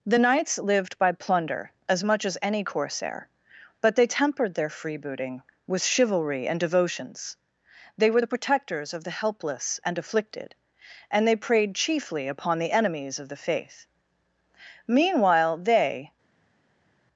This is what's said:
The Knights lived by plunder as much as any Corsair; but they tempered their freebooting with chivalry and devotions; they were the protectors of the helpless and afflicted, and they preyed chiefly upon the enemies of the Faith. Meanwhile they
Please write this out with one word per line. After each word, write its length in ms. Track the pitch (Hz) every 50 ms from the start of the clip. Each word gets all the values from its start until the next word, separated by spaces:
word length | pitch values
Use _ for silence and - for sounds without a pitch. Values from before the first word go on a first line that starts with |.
| _
The 140 | 202 220
Knights 400 | 233 240 247 254 294 339 - -
lived 420 | - 160 202 202 196 185 - - _
by 140 | 196 180
plunder 600 | 175 _ - - 190 175 165 147 143 - 92 - _ _ _
as 160 | - 190 170
much 220 | 202 208 214 208 -
as 140 | 196 170 -
any 240 | - 202 214 214 185
Corsair; 640 | - - 156 143 135 - - - 73 - - - _ _ _ _ _ - - - - _ _
but 140 | - 220 214
they 100 | - 240
tempered 480 | 233 - - 277 294 285 - 254 196 165
their 160 | 170 151 151
freebooting 720 | - - - 160 151 147 143 147 135 127 131 131 127 127 _ _ _ _ _
with 160 | - 185 180
chivalry 680 | - - - - 254 220 202 175 156 147 143 131 123 -
and 100 | 165 170
devotions; 800 | 175 160 175 180 180 170 - - 131 - - - - - - _ _ _ _ _ _ _ _ - - - _ -
they 120 | 220 220
were 120 | 220 240
the 100 | 233 -
protectors 640 | 247 240 - - 277 269 _ - 175 151 147 147 -
of 80 | 160
the 80 | 165 180
helpless 680 | 160 - - 220 208 _ - 151 135 120 - - - -
and 160 | _ 175 175 170
afflicted, 560 | 160 - - 220 214 _ - - - - - _ _ _ _ _ - - - - - _
and 160 | - 208 220
they 80 | 226 226
preyed 400 | 214 - - 233 220 214 208 185
chiefly 540 | - - - 320 294 - - 165 151 135 135
upon 320 | 139 - - 175 165 165
the 100 | 165 160
enemies 480 | - 226 226 190 165 147 139 135 127 -
of 100 | 143 131
the 80 | 143
Faith. 520 | - - - 160 139 - - - - - _ _ _ _ _ _ _ _ _ _ _ _ _ _ _ - - - - _
Meanwhile 720 | - 233 269 330 370 381 277 202 185 170 165 165 165 165 160
they 540 | 180 226 233 208 160 131 123 123 143 - _ _ _ _ _ _ _ _ _ _ _ _ _ _ _ _ _ _ _ _ _